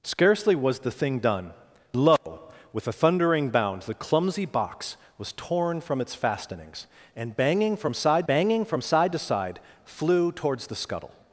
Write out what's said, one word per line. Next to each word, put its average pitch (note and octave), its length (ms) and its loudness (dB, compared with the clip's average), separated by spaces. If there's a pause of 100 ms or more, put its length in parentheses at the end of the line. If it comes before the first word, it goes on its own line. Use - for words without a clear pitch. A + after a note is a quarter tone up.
Scarcely G3+ 520 2
was C3 240 0
the A#2+ 120 -4
thing C3+ 280 -2
done, F#2+ 340 -2 (420)
lo! C3+ 560 2 (220)
with A2 140 -6
a A2+ 60 -2
thundering E3 560 2
bound, G2+ 340 0
the A2 120 -8
clumsy D#3+ 500 0
box - 520 -6 (200)
was - 160 -10
torn E3+ 480 -2
from C3+ 200 -2
its - 140 -4
fastenings, F#2 720 -4 (300)
and A2+ 180 -6
banging F#3+ 420 2
from B2 180 -2
side D#3+ 320 2
banging G3+ 400 2
from C#3+ 180 -2
side D#3+ 300 2
to D#3 60 -4
side, F#2+ 420 -4 (240)
flew F3 480 2
towards C#3 340 -2
the G#2+ 100 -8
scuttle. - 360 -8 (200)